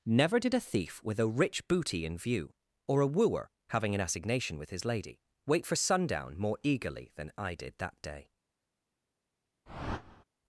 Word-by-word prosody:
Never 140 - +6
did 250 +1 +2
a - - +5
thief 230 - -3
with 110 -1 -3
a 115 - +5
rich 135 +12 +1
booty 150 - +1
in 80 +2 -5
view, 105 - -2 0.3
or 140 +1 +4
a 140 - +6
wooer 200 +12 +3 0.2
having 110 -3 +1
an 100 - +1
assignation 105 +1 -1
with 75 +5 -12
his 90 -3 -5
lady, 115 -4 -4 0.2
wait 155 +4 +3
for 170 - -1
sundown 165 - +2
more 105 +1 0
eagerly 140 - -1
than 75 +1 -10
I 95 -4 -4
did 85 - -11
that - - -7
day. 75 -1 -11
115 Hz, 165 wpm, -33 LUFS, 85-145 Hz, 0.3 s, Never